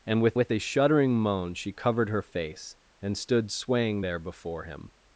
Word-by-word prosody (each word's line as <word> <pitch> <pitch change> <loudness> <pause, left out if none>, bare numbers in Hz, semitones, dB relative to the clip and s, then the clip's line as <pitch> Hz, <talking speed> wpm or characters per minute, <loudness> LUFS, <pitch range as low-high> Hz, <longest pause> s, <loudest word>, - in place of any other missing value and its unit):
And 110 0 +2
with 115 +1 +3
with 125 -1 +2
a 110 - +1
shuddering 140 +1 +4
moan 100 -5 0
she 100 +3 -6
covered 115 +1 0
her 105 -2 -1
face, 80 -5 -8 0.3
and 100 0 -3
stood 115 -2 +1
swaying 110 -3 0
there 85 -2 -3
before 80 0 -9
him. - - -14
110 Hz, 185 wpm, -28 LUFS, 95-120 Hz, 0.3 s, shuddering